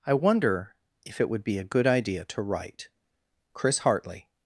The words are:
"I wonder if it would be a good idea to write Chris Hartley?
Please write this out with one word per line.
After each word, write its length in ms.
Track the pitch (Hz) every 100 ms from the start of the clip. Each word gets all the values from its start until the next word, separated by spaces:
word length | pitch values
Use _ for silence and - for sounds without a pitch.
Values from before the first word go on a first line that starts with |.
"I 80 | -
wonder 600 | 139 180 226 135 92 95 _ _ _
if 160 | - -
it 80 | -
would 140 | 110
be 160 | 107 98
a 40 |
good 220 | 95 127
idea 400 | 127 127 104 92
to 160 | - -
write 480 | 101 90 - - - _ _ _ _ _ _
Chris 260 | - 131 -
Hartley? 500 | 131 104 - 87 _ _